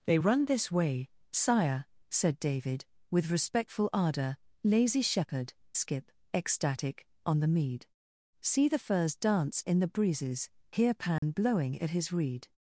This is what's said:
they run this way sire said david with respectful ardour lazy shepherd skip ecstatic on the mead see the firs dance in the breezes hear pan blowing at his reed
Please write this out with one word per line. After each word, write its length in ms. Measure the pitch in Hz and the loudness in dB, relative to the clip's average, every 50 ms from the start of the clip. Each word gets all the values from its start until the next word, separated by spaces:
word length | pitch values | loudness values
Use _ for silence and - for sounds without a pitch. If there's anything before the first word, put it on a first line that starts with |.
| _ | _
they 120 | - 170 | 2 2
run 280 | 160 151 196 240 277 294 | 2 4 2 2 2 2
this 260 | 269 277 233 - - | 0 0 -2 -2 -2
way 380 | 175 180 170 151 131 127 131 - - - - _ - | 0 0 0 0 -2 -4 -6 -10 -14 -20 -20 _ -6
sire 520 | - - - 240 226 175 143 131 131 139 _ - - - _ | -2 0 2 2 4 2 2 0 -2 -6 _ -18 -20 -14 _
said 300 | - - - 170 139 - | -4 0 0 0 0 0
david 460 | - 147 139 135 - 131 131 135 - _ - - - _ | -2 -2 -2 -2 -2 -4 -6 -6 -8 _ -20 -20 -10 _
with 200 | 175 175 165 160 | 0 0 2 2
respectful 580 | 175 165 - - - 233 226 - - - 208 208 - | -2 -2 -2 -2 -2 -4 -4 -2 -2 -2 -2 0 2
ardour 440 | 202 180 160 143 147 135 131 135 _ - - - _ - | 2 0 0 0 0 -2 -4 -4 _ -12 -20 -18 _ 0
lazy 380 | 208 214 226 247 240 - 277 | 2 4 4 4 4 2 0
shepherd 520 | 240 - - 190 160 - 147 131 127 - _ _ - - - | 0 0 0 -2 -2 -2 -2 -4 -4 -6 _ _ -20 -10 -8
skip 340 | - - - 147 135 - _ _ _ _ _ - | -8 -4 -4 -4 -6 -6 _ _ _ _ _ -4
ecstatic 720 | 185 175 - - - - 143 135 - - 135 - - - _ _ _ _ | -4 -2 -2 -4 -2 0 -2 -2 -2 -4 -6 -6 -8 -18 _ _ _ _
on 140 | 170 156 151 | 0 2 2
the 80 | 151 | 2
mead 400 | 156 165 170 147 131 123 123 - _ _ _ _ _ _ _ _ _ _ _ | 2 2 2 2 0 -4 -6 -10 _ _ _ _ _ _ _ _ _ _ _
see 260 | - - - 277 277 302 | -6 -2 2 2 2 2
the 100 | 320 285 | 2 -2
firs 360 | - - 202 180 170 160 - | -2 0 0 2 2 0 -2
dance 480 | _ - 214 214 185 147 139 - - - | _ 0 2 2 2 0 -2 -4 -6 -2
in 140 | - 175 180 | 2 2 2
the 80 | 185 | 2
breezes 600 | 170 _ 214 214 190 160 - 139 131 127 127 - - _ - _ _ | 0 _ 0 0 0 0 -2 -4 -6 -6 -6 -8 -12 _ -20 _ _
hear 220 | - - 233 240 233 | -2 0 2 2 0
pan 380 | _ - 180 165 156 151 151 | _ -2 -2 0 0 0 -2
blowing 500 | 151 - 208 247 240 185 139 127 135 139 | -2 0 0 0 2 0 0 -2 -2 -4
at 100 | 170 151 | -4 -2
his 200 | 165 180 160 - | -2 -2 -2 -2
reed 360 | 175 180 156 131 123 123 - _ _ _ _ | -2 -2 -2 -2 -4 -6 -10 _ _ _ _